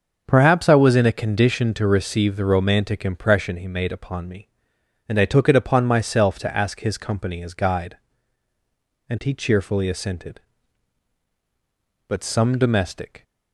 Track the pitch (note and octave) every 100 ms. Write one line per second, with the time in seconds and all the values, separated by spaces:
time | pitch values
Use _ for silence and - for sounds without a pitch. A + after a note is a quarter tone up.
0 | _ _ - C3 C#3+ F3 - C#3+ C3+ B2
1 | A#2+ - G#2+ G#2 A#2+ - A#2+ G#2 G#2 G2
2 | - A2 G#2 G2+ G2 F#2+ F#2+ G2+ G#2 G#2
3 | G2 F#2 - G2+ - F2 F#2+ F2+ F2+ F2+
4 | - F2+ F2 F#2 _ _ _ _ _ _
5 | - G#2+ G2 C#3 C3 C3 - B2+ B2 A#2
6 | - A#2+ G2+ - G#2 G#2+ G2+ - A2 -
7 | - G2+ F#2+ F2 F2 E2+ F#2+ F2+ F2+ -
8 | _ _ _ _ _ _ _ _ _ _
9 | _ A#2 C#3 C#3 - G#2 - G2+ F#2+ F2+
10 | G2+ F2 - - _ _ _ _ _ _
11 | _ _ _ _ _ _ _ _ _ _
12 | _ G2 - - A#2 B2+ B2+ A2 F2+ -
13 | - - _ _ _